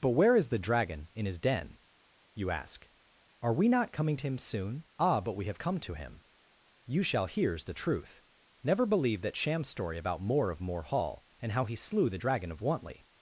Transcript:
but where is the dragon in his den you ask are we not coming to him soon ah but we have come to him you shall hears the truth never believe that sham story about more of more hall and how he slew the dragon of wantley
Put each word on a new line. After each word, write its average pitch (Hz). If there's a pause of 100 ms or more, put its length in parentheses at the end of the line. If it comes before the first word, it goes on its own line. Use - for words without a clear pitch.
but 135
where 185
is 180
the 117
dragon 90
in 107
his 90
den 92 (560)
you 95
ask - (540)
are 120
we 185
not 240
coming 156
to 139
him 131
soon 110 (120)
ah 151
but 95
we 101
have 101
come 180
to -
him 71 (640)
you 151
shall 110
hears 92
the 87
truth - (400)
never 196
believe 135
that 101
sham 156
story 85
about 85
more 110
of 82
more 87
hall 82 (160)
and 113
how 127
he 113
slew 196
the 95
dragon 92
of 76
wantley 110 (140)